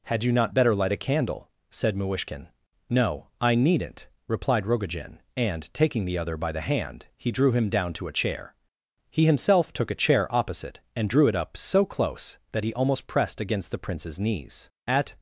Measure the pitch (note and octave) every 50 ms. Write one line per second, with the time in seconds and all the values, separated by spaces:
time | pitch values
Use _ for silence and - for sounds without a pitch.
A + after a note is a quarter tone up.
0 | _ - A#2+ A2 A2+ B2 A#2+ B2 A#2 G2+ - C3 B2 A#2+ G#2+ G2 F#2+ F#2+ G2+ -
1 | - - C#3 D#3 B2+ F#2 C#2+ G#1+ - _ _ _ _ _ - - - A2 F#2+ G2
2 | G2 F#2+ G2 F2+ - - E2 C#2 C2+ - _ _ _ _ _ _ _ _ A#2+ B2+
3 | A#2+ F#2 D2+ - - _ _ _ B2 A#2+ A#2+ A#2 B2 D#3+ F3+ B2+ F2 C#2+ - -
4 | - - _ _ _ - A2+ G#2+ - - B2 A2 F#2 G#2 A#2+ A2 G#2 E2 F2 E2
5 | - - - - _ _ _ B2+ A#2+ G#2 E2+ D#2+ D#2 - _ - D3+ D#3 - A#2
6 | F#2+ F2+ F2 F2 E2 E2 E2 D#2+ E2 D#2+ D#2+ D#2 D2 - C#3+ A#2+ D#2+ C2 A#1+ A#1+
7 | - _ _ _ - A#2+ G#2+ B2 C3+ C3+ A#2+ B2 A2+ G2+ G#2 G2+ F2+ F2 E2 -
8 | F#2 D#2+ C#2+ - - G#2+ D#2+ - - - _ _ _ _ _ _ _ _ _ _
9 | _ _ - - D#3+ D#3 D3+ C3+ - - G3+ F#3 D#3+ - - - A#2+ - G2 -
10 | - - C#3+ A2 F#2 - - A#2+ A2+ - F2+ - - C#2 - - _ _ _ A#2+
11 | A2 G2+ G#2+ C#3+ D3+ A#2 G2+ F2+ D#2+ - - - - - - G3 G3+ - - -
12 | A2+ D#2+ C2 - - - - _ _ _ - A2 G2+ A2+ A2 B2 C3 C3+ C3+ -
13 | - - - C#3+ A2+ - - - A2 F#2+ G#2+ G2 F#2 - - F#2+ - - F2+ E2
14 | - F2 D#2 F2+ G2+ A2+ A2 D#2+ C2 A1 - - - - _ _ _ - B2+ C#3
15 | C#3+ - - -